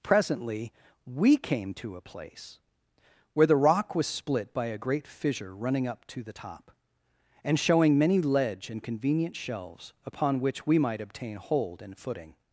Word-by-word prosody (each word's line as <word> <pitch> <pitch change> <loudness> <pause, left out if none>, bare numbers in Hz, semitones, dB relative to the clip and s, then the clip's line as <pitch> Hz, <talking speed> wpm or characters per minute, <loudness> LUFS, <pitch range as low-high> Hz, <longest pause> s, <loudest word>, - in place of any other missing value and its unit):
Presently, 120 - +1 0.3
we 195 - +5
came 115 - -4
to 110 -6 -10
a 90 - -14
place - - -15 0.7
where 155 +1 +6
the 155 - +6
rock 160 +9 +4
was 160 -3 +1
split 140 -4 -3
by 125 -2 -2
a 115 -2 -6
great 135 +6 -3
fissure 105 -10 -5
running 130 +4 -1
up 120 -3 -9
to 130 - -10
the 110 -1 -14
top, 100 - -15 0.7
and 150 +1 +1
showing 160 -2 +5
many 170 +6 +5
ledge 135 - 0
and 110 -1 -9
convenient 140 +8 -2
shelves 90 -9 -9
upon 140 -3 -1
which 135 0 -3
we 160 +2 +5
might 115 -7 -1
obtain 105 +1 -10
hold 85 -1 -3
and 95 -2 -15
footing. 85 -4 -10
130 Hz, 170 wpm, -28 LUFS, 110-150 Hz, 0.7 s, where